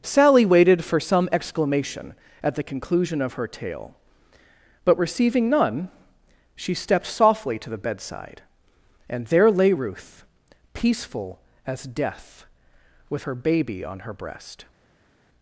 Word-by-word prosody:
Sally 280 -4 +7
waited 180 -2 +6
for 160 0 0
some 180 +2 +1
exclamation 145 -5 -3 0.3
at - - -1
the 150 - -4
conclusion 160 +4 -2
of 130 -2 -4
her - - -6
tale; - - -11 0.9
but - - +5
receiving 235 +8 +1
none, 210 - +1 0.7
she 180 - -5
stepped 185 +1 0
softly 220 - +2
to - - -14
the 110 - -7
bedside, 95 - -9 0.7
and 120 -1 -8
there 190 - +6
lay 190 -1 +4
Ruth, 190 - -6 0.5
peaceful 105 - -3 0.3
as 130 -1 -7
death, 130 -4 -8 0.6
with 145 0 -7
her 140 - -6
baby 125 - -2
on 95 +1 -11
her - - -11
breast. - - -14
170 Hz, 130 wpm, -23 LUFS, 130-195 Hz, 0.9 s, Sally